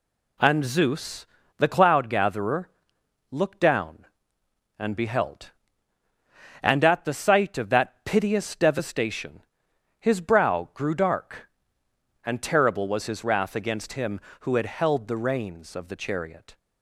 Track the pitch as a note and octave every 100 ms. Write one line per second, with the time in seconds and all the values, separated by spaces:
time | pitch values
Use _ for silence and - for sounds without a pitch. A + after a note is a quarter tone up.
0 | _ _ _ _ C3+ D3+ C3 C#3+ C#3+ D#3
1 | - - - _ _ _ C#3+ - F#3 D3+
2 | A2+ A2 G2+ G2+ G2+ D#3 F3+ _ _ _
3 | _ _ _ C3+ F#3+ _ E3+ B2 D#2+ D#2
4 | _ _ _ _ _ _ _ - G#2+ G#2+
5 | A#2 A#2+ C#2+ C#2+ - _ _ _ _ _
6 | _ _ _ _ - - - C#3 D#3 F3
7 | - C3+ - G3 G3+ - G2+ B2 C3 _
8 | - G#3 G3+ G#3 - - D#3+ C#3 - -
9 | A2+ - - D#2+ _ _ _ _ _ _
10 | A3+ G3 E3 A3 C#3+ F2 F2 - C#3+ D#3+
11 | F#3+ A#2+ - - - _ _ _ _ _
12 | _ _ - A#2+ - D#3+ B2+ G2 G2 G#2
13 | - G#2+ A2+ G#2+ F#2+ A#2 G2+ A2 - C3+
14 | A#2 G2+ - - - B2 A2 - D#3+ C#3+
15 | G#2+ A#2 A#2+ C3+ G#2 E2 D#2+ F#2 F2 F#2+
16 | - F#2+ D#2+ E2 - _ _ _